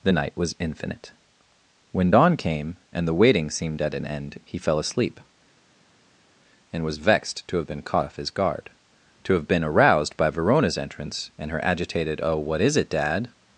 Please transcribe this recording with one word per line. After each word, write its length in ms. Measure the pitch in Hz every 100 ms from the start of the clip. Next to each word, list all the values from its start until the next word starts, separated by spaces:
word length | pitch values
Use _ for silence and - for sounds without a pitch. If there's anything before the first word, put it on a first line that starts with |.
The 100 | 95
night 220 | 85 71 -
was 180 | 85 -
infinite. 520 | 82 73 80 - - _ _ _ _ _ _ _ _
When 220 | 95 90
dawn 260 | 107 170 165
came 400 | 87 78 78 90 _
and 160 | - 85
the 60 |
waiting 360 | 82 120 110 76
seemed 300 | - 82 76
at 140 | 76
an 100 | 71
end, 360 | 67 73 71 -
he 140 | - -
fell 200 | - 78
asleep, 420 | - - 110 - - _ _ _ _ _ _ _ _ _ _ _ _ _ _
and 100 | 85
was 140 | 78 76
vexed 500 | 82 98 - - -
to 80 | 87
have 100 | 78
been 160 | 73
caught 220 | - 90
off 120 | 71 -
his 140 | 73
guard, 400 | - 95 - - _ _ _ _ _
to 100 | -
have 120 | 92 76
been 180 | 87
aroused 520 | 78 87 139 82 76 -
by 140 | 78
Verona's 480 | 76 85 147 101 76
entrance 520 | 71 - 76 - - -
and 140 | 78
her 120 | 80
agitated 580 | 90 87 87 87 78 76
"Oh, 160 | 80 80
what 240 | 76 78
is 120 | 123
it, 140 | 151 -
Dad?" 420 | 78 73 87 123 _ _